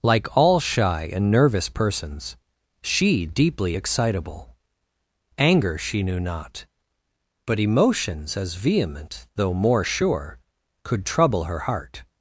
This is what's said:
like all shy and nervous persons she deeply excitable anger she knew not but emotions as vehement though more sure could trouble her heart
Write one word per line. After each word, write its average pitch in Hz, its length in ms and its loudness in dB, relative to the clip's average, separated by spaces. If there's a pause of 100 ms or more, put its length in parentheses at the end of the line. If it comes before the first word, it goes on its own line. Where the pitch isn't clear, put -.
like 113 320 2
all 170 240 6
shy 85 540 0
and 101 160 2
nervous 113 400 4
persons 80 680 -6 (460)
she 160 440 0
deeply 92 520 0
excitable 95 800 -4 (840)
anger 135 400 2
she 104 260 -4
knew 92 160 -2
not 85 460 -8 (800)
but 110 140 0
emotions 104 800 0
as 90 180 -6
vehement 92 800 -4
though 95 180 0
more 104 300 2
sure 90 580 -2 (440)
could 101 220 -4
trouble 117 400 2
her 82 140 -6
heart - 440 -6 (180)